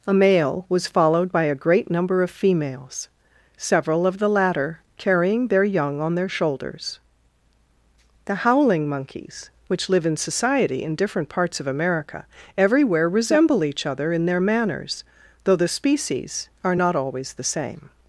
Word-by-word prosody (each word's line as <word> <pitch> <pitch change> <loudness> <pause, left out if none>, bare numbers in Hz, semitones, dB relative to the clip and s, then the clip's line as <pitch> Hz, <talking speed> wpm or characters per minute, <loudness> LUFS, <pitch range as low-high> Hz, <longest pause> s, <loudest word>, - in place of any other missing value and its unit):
A 195 - +3
male 185 -4 +4
was 180 -1 0
followed 170 +1 +3
by 170 -2 +1
a 145 -2 0
great 170 - +2
number 180 +2 +1
of 180 - -2
females; 140 -9 -2 0.5
several 165 +3 +1
of 185 +1 -1
the 210 -1 +1
latter 175 -7 +1 0.2
carrying 200 +5 +1
their 195 0 +4
young 145 -8 -1
on 160 +2 -2
their 185 +2 -2
shoulders. 150 - -4 1.2
The 200 +3 -3
howling 235 - +4
monkeys, 140 -2 -9 0.2
which 185 +1 -2
live 185 -3 +2
in 160 -2 0
society 230 - 0
in 155 +1 -5
different 190 -3 -3
parts 175 -2 -2
of 150 - -9
America, 160 +3 -3 0.3
everywhere 195 - +4
resemble 230 - +3
each 145 +1 -4
other 145 +4 -3
in 165 0 0
their 180 0 +1
manners, 220 +4 -1 0.4
though 190 -1 +5
the 175 0 +1
species 290 - -2
are 185 -1 +1
not 175 -2 +1
always 135 -1 -5
the - - -11
same. - - -4
180 Hz, 155 wpm, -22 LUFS, 155-195 Hz, 1.2 s, though